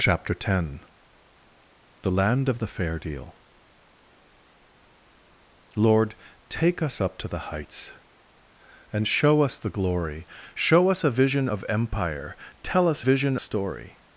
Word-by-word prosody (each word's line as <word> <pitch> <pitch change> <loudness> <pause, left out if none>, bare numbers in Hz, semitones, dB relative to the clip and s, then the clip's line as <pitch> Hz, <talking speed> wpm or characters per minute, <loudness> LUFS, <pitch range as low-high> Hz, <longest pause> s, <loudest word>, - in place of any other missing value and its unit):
CHAPTER - - +1
ten 85 -8 -2 1.2
THE 95 - -1
LAND 115 +9 +2
OF 125 - 0
THE 115 - -3
FAIR 85 -5 -4
DEAL 75 -4 -10 2.4
Lord, 110 0 +4 0.3
take 175 +2 +1
us 150 -5 -1
up 95 -3 -2
to - - -5
the - - -7
heights, - - -4 1.0
and 105 0 0
show 150 +6 +5
us 140 -4 +1
the - - -4
glory, 90 -5 -3 0.3
Show 175 +3 +6
us 185 -1 +1
a 150 - +4
vision 135 +2 +2
of 105 -6 -3
Empire! 100 -9 -3 0.3
Tell 180 -1 +3
us 155 -6 +1
vision 135 +1 +2
story! 100 -5 -5
110 Hz, 125 wpm, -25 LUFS, 95-140 Hz, 2.4 s, Show